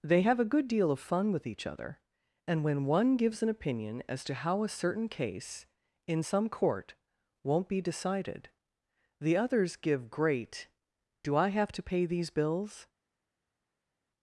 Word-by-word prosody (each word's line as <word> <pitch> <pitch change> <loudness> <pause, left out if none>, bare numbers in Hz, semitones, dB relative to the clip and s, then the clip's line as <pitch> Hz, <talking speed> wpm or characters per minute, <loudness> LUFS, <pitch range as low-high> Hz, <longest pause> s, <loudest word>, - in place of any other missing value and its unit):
They 175 +3 +6
have 245 +5 +5
a 240 - +4
good 295 +5 +2
deal 205 -9 +3
of 135 - -1
fun 185 +8 +1
with 160 -6 -2
each 110 -5 -7
other, - - -9 0.5
and 165 -3 +1
when 145 -2 +1
one 215 - +5
gives 230 -1 +1
an 225 - +3
opinion 125 - -4
as 130 +2 -6
to 140 - -3
how 175 +9 0
a 215 - -1
certain 205 +6 -2
case, - - -6 0.4
in 160 -1 0
some 200 +7 +1
court, - - -1 0.5
won't 160 +7 +1
be 195 -1 0
decided, 185 +2 -4 0.7
the 160 +3 +3
others 215 -6 +2
give 140 -8 -1
great" 145 -4 -1 0.6
Do 145 - 0
I 160 +6 +5
have 210 0 +1
to 190 - -7
pay 180 -1 0
these 175 -2 -2
bills 165 +7 -2
175 Hz, 165 wpm, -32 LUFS, 150-210 Hz, 0.7 s, They